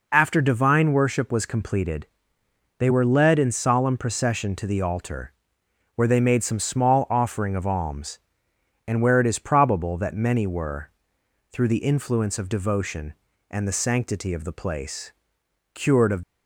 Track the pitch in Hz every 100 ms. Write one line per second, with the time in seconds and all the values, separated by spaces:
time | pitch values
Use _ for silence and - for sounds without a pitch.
0 | _ 147 156 165 139 117 135 151 160 139
1 | 139 - 127 117 - 117 - 101 85 76
2 | - _ _ _ _ _ _ _ 127 127
3 | 123 135 156 156 127 - 131 123 131 127
4 | 120 - 123 110 104 92 98 101 90 87
5 | - 69 62 _ _ _ _ _ _ -
6 | 117 123 123 123 - 110 - 127 127 135
7 | - 120 120 - 101 95 92 95 80 71
8 | 73 - _ _ _ _ _ _ - 113
9 | 120 127 120 107 - 147 135 95 87 85
10 | 92 98 120 120 101 87 78 73 - _
11 | _ _ _ _ _ - 120 117 131 143
12 | - 117 104 - 92 107 101 101 92 82
13 | 76 - _ _ _ 101 101 - 127 123
14 | 120 101 95 85 80 - 92 76 67 -
15 | - _ _ _ _ _ _ - - 131
16 | 110 98 87 _